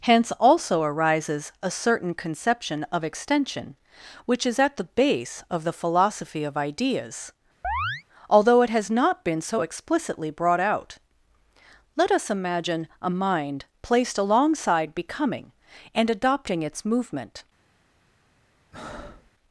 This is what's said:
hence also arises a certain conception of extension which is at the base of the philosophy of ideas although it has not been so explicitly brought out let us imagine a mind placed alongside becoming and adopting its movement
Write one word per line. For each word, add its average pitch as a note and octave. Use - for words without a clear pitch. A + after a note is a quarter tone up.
hence A#3
also A#3
arises D#3
a F#3+
certain F3+
conception D#3+
of E3
extension E3
which A#3+
is A#3
at C#4
the F#3+
base G3
of E3
the D#3+
philosophy F3
of D3
ideas D3
although A#3+
it A#3
has G#3+
not D4+
been D#3+
so -
explicitly -
brought F3
out F#3
let F4+
us F#4
imagine F3
a -
mind F3+
placed A#3+
alongside G3+
becoming F3+
and A3+
adopting A3+
its D3+
movement G#3+